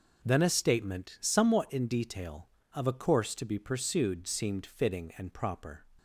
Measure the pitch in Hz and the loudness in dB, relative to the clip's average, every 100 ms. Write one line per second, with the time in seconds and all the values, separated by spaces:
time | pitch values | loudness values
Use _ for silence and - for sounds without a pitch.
0 | _ _ 113 135 170 - - 117 101 92 | _ _ 2 4 4 4 2 2 0 -8
1 | - - - - 226 226 - 135 120 120 | -8 -6 0 4 6 4 2 -2 0 0
2 | 117 98 85 76 - _ _ 147 127 127 | -2 -6 -8 -10 -16 _ _ -2 -2 -2
3 | - 139 104 - 107 104 - 131 - 180 | 2 2 2 -6 -4 -6 -4 -4 -2 0
4 | 110 87 87 - 107 98 - - 113 90 | 0 -2 -6 -4 -2 -4 -8 -2 -2 -2
5 | 82 - 92 - 107 87 78 73 _ - | -10 -10 -12 -6 -6 -6 -12 -16 _ -20